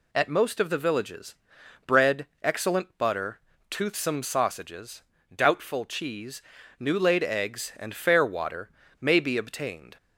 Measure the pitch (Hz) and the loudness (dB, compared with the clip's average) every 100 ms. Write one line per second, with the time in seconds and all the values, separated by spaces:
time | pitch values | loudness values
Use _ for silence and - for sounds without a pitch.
0 | _ 135 143 160 233 - 180 156 165 147 | _ -2 0 2 0 0 -2 0 0 0
1 | 104 87 - - _ - - - - 131 | -2 -12 -16 -20 _ -20 -20 -20 4 6
2 | 135 139 143 _ - - 185 180 180 _ | 6 2 -8 _ -2 0 0 0 -2 _
3 | 113 98 98 107 _ _ _ - 208 - | -2 0 -6 -10 _ _ _ -6 -4 -2
4 | 165 147 127 135 113 - 90 85 113 - | -4 -4 -2 0 0 -2 -12 -14 -14 -20
5 | _ _ _ 92 127 175 - 135 113 - | _ _ _ 2 4 4 -4 -6 -4 -6
6 | 156 107 113 139 - - - _ 127 190 | -6 -8 -10 -14 -18 -20 -20 _ -2 4
7 | 185 175 156 107 101 120 - - 110 - | 4 4 2 0 -2 -4 -12 -10 -12 -2
8 | - 170 131 87 80 85 101 _ _ _ | 4 4 4 0 -6 -6 -14 _ _ _
9 | 135 170 139 120 107 - 139 82 62 - | 2 2 4 -4 -4 -8 -10 -10 -20 -20
10 | _ | _